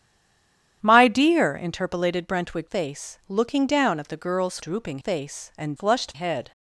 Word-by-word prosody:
"My 235 +3 +10
dear!" 285 +5 +3
interpolated 180 0 -4
Brentwick 175 -3 -5
face, 165 -6 -7
looking 235 +7 0
down 260 - +2
at 150 - -11
the 160 -1 -10
girl's 185 +1 -3
drooping 165 -4 -7
face 140 -1 -7
and 150 -1 -7
flushed 220 - 0
head. 165 +3 -6
180 Hz, 135 wpm, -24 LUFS, 160-230 Hz, -, My